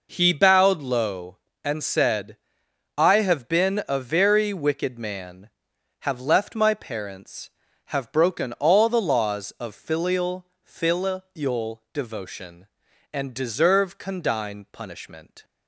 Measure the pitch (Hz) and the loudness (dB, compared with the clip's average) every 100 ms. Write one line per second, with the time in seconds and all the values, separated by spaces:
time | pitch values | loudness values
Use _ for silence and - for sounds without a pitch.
0 | _ - 175 147 190 190 196 180 135 123 | _ 0 0 4 6 6 4 2 0 0
1 | 110 95 90 92 _ _ 143 151 - 165 | 0 -4 -10 -16 _ _ -6 -4 -4 0
2 | 131 110 104 101 _ _ _ _ _ - | 2 0 -4 -18 _ _ _ _ _ 2
3 | 165 214 196 156 120 165 190 196 - 139 | 4 4 2 0 0 0 2 -2 -2 -4
4 | 123 165 202 208 214 196 147 139 139 117 | -2 0 2 2 0 0 -2 -2 -6 -4
5 | 110 98 90 92 101 _ _ _ _ _ | -6 -6 -10 -14 -20 _ _ _ _ _
6 | 143 123 131 175 202 220 214 214 - 117 | -6 -4 2 2 2 0 0 0 -6 -6
7 | 101 95 - - - _ _ _ _ 143 | -6 -10 -16 -18 -18 _ _ _ _ -4
8 | 123 156 175 185 127 - 151 196 226 233 | 0 4 4 2 -6 0 4 4 4 2
9 | 185 127 107 104 101 _ 120 - - 160 | 2 2 2 -2 -6 _ -10 -10 -4 -2
10 | 180 185 180 180 _ _ _ - 165 175 | 0 0 -2 -4 _ _ _ -4 -2 0
11 | 190 185 _ 160 139 123 110 113 _ - | -2 -4 _ -4 -2 -2 -4 -8 _ -8
12 | 120 107 95 - 90 85 95 _ _ _ | -6 -8 -10 -12 -14 -16 -20 _ _ _
13 | _ 135 135 123 123 113 170 196 190 - | _ -6 -6 -6 -6 2 4 4 0 -6
14 | 185 190 143 110 104 104 101 - 104 85 | -8 -4 -2 -2 -4 -10 -16 -14 -12 -12
15 | - 80 80 - _ _ | -14 -18 -20 -20 _ _